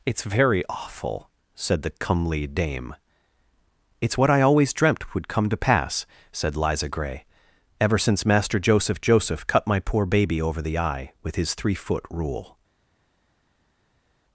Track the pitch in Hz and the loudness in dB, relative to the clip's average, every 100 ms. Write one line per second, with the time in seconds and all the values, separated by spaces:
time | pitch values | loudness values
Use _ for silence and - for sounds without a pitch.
0 | - 110 107 104 135 95 - - - - | -4 -4 -2 2 4 4 0 -8 -12 -8
1 | 62 50 - _ _ - - 87 76 - | -8 -8 -12 _ _ -14 -2 0 0 -6
2 | - 87 82 78 71 71 80 65 62 - | -2 0 0 -2 -4 -2 -4 -4 -10 -16
3 | _ _ _ _ _ _ _ _ _ _ | _ _ _ _ _ _ _ _ _ _
4 | 117 - 135 139 135 147 139 - 156 - | -4 2 2 4 6 4 2 2 2 2
5 | - 92 - - 104 107 - 107 69 - | -6 -10 -4 0 0 0 2 2 0 -8
6 | - - _ - 80 76 78 78 76 80 | -10 -20 _ -6 -4 0 -2 -2 -4 -6
7 | 71 65 _ _ _ _ _ _ 107 107 | -6 -8 _ _ _ _ _ _ 2 2
8 | - 101 110 104 - 107 101 107 - 95 | 2 2 4 2 2 0 4 2 2 -2
9 | - 113 - 78 - - - 98 - 110 | 4 4 4 -6 0 0 2 0 0 -2
10 | 95 104 98 80 80 78 78 80 82 67 | 2 2 2 0 0 -2 -4 -2 -2 -4
11 | 65 _ 80 - 82 - 107 92 - 90 | -10 _ -6 -4 -4 -2 -2 -4 -4 -4
12 | - 82 76 60 - _ _ _ _ _ | -4 -6 -4 -6 -10 _ _ _ _ _
13 | _ _ _ _ _ _ _ _ _ _ | _ _ _ _ _ _ _ _ _ _
14 | _ _ _ | _ _ _